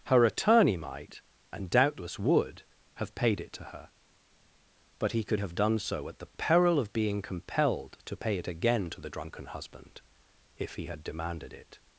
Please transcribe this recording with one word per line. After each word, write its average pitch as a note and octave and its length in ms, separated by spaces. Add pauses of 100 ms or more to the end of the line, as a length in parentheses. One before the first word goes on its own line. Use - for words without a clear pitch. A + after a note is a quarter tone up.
Her B2 200
attorney D#3 520
might, C#2+ 440 (300)
and F#2+ 180
doubtless B2 500
would G2 440 (320)
have - 200
paid A2+ 240
it F2 140
to - 120
her, D2 240 (1080)
but A2 120
he A2+ 120
could G#2 180
have F#2+ 180
done G#2+ 240
so D2+ 300
at - 100
the - 60
peril F3 540
of G#2+ 140
being G#2 280
compelled F#2 840
to - 100
pay G#2+ 220
it F2 100
again F#2+ 440
to - 100
the D#2 80
drunken D#2 380
husband - 540 (560)
if - 180
he E2+ 100
had D#2 180
demanded E2 500
it. C#2 260 (200)